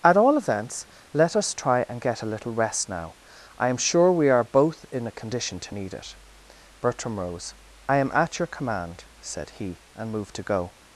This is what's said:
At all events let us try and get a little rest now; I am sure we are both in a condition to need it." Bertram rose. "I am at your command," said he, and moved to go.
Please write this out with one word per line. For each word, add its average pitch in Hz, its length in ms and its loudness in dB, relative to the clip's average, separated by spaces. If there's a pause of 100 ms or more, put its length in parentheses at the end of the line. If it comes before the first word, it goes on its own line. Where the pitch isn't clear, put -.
At 175 140 8
all 254 180 6
events 120 520 -2 (240)
let 160 240 2
us - 180 0
try 123 360 2
and 120 100 -8
get 117 220 -2
a 113 40 -6
little 110 280 -6
rest 110 340 -2
now; 82 280 -8 (420)
I 120 100 0
am 127 80 0
sure 175 360 4
we 156 180 4
are 123 160 6
both 151 460 2
in 120 140 -4
a 110 60 -6
condition 110 480 -8
to - 160 -12
need 98 220 -8
it." - 220 -14 (640)
Bertram 120 380 -2
rose. 87 360 -8 (340)
"I 139 80 4
am 135 140 2
at 156 260 0
your 170 100 -4
command," 90 580 -6 (160)
said - 300 -10
he, 92 300 -10 (140)
and 110 160 -10
moved 107 240 -6
to 101 80 -8
go. 92 300 -2 (240)